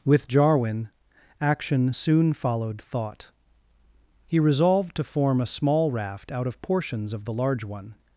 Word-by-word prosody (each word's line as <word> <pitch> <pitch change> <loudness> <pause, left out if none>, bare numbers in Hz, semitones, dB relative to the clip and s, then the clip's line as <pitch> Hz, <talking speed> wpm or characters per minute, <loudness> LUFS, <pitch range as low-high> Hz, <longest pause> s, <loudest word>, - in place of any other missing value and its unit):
With 140 -2 +4
Jarwin, 125 -6 +3 0.5
action 145 -3 +1
soon 160 +5 +3
followed 115 -6 -3
thought. 110 -6 -8 1.0
He 165 - +1
resolved 170 +5 +3
to 155 - -2
form 140 -3 +1
a 125 - -1
small 150 +6 +1
raft 105 -5 -7
out 125 -2 -4
of 125 - -7
portions 120 - -3
of 105 -2 -8
the 115 0 -6
large 125 -1 -1
one. 105 +1 -12
130 Hz, 145 wpm, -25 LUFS, 110-150 Hz, 1.0 s, With